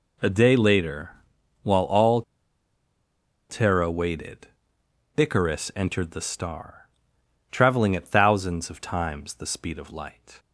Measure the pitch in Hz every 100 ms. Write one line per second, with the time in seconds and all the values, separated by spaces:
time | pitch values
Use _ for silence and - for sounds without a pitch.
0 | _ _ 110 95 123 131 107 101 82 73
1 | - - _ _ _ _ - 95 92 101
2 | 113 117 - _ _ _ _ _ _ _
3 | _ _ _ _ _ - 110 92 85 85
4 | 87 80 - - - _ _ _ _ _
5 | _ - 151 101 85 76 - - 92 -
6 | 85 - - - 87 78 - - _ _
7 | _ _ _ _ _ - 127 127 104 90
8 | - 104 104 104 95 85 - 85 - 90
9 | 82 73 73 - 76 - 85 78 73 78
10 | 73 _ _ - _